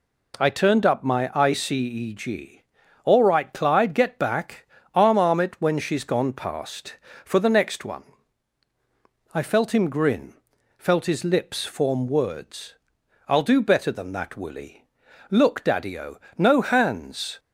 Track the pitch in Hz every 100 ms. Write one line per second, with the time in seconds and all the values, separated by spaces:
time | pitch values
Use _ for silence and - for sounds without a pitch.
0 | _ _ _ - 139 - 196 220 196 139
1 | 131 127 127 143 143 139 - 135 123 117
2 | 117 104 127 92 69 _ _ _ _ _
3 | - 220 214 165 135 - 147 165 220 156
4 | 247 _ 117 127 - - _ _ _ 175
5 | 214 214 175 170 180 - 156 156 - 143
6 | - 120 131 127 - 78 - - - -
7 | - - - 190 220 220 - - - 71
8 | - _ _ _ _ _ _ _ _ _
9 | _ _ _ 170 147 214 226 226 170 139
10 | 156 92 71 _ _ _ _ _ - 175
11 | 180 160 175 175 - - - - 139 131
12 | 127 151 113 76 - - - _ _ _
13 | _ _ - 143 143 269 214 170 - 104
14 | 92 95 87 - 85 67 71 - _ _
15 | _ - - 208 277 - - 95 101 82
16 | 71 73 - - 196 285 - 247 214 95
17 | 69 - - - _